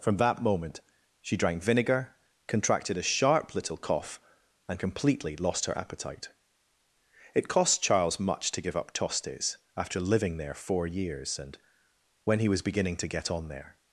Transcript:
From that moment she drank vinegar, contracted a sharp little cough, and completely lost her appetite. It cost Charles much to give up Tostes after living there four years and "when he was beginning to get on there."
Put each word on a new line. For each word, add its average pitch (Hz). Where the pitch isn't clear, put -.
From 101
that 120
moment 90
she -
drank 87
vinegar, 120
contracted 104
a 87
sharp -
little 82
cough, -
and 92
completely 92
lost 87
her -
appetite. -
It -
cost -
Charles 87
much 95
to 92
give 85
up -
Tostes -
after 90
living 92
there 73
four 87
years 85
and 69
"when 107
he 110
was 95
beginning 92
to -
get 80
on 82
there." 69